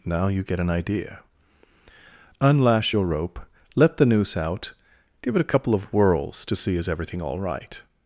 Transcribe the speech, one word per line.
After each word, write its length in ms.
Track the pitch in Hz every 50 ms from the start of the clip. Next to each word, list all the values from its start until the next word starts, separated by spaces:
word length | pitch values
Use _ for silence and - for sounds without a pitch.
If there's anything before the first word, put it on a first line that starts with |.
| _
Now 240 | 87 85 82 92
you 160 | 98 98 95 95
get 160 | - 92 87
an 100 | 87 87
idea. 500 | 85 87 85 - 101 98 - - - - - _ _ _ _ _ _ _ _ _ _ _ _ - - - - - - - - _ _ _
Unlash 560 | 135 139 147 143 131 120 113 113 107 - -
your 120 | 104 95
rope, 360 | 87 78 76 82 90 _ - - _ _ _ _ _ _
let 220 | 127 147 160 160
the 80 | - 147
noose 320 | 120 113 104 101 - -
out, 360 | 92 80 82 90 - - - - _ _ _ _ _ _ _ _ _
give 140 | - 254 220
it 60 | 190
a 140 | 160 -
couple 220 | - 139 - 127 110
of 100 | 98 98
whirls 600 | - - 104 101 95 87 76 73 - - - -
to 120 | - 104
see 200 | - - 101 92
is 120 | 87 82 90
everything 340 | 80 80 82 - - 90
all 180 | 85 69 67 90
right. 400 | 98 90 73 - - _ - - - _ _ _ _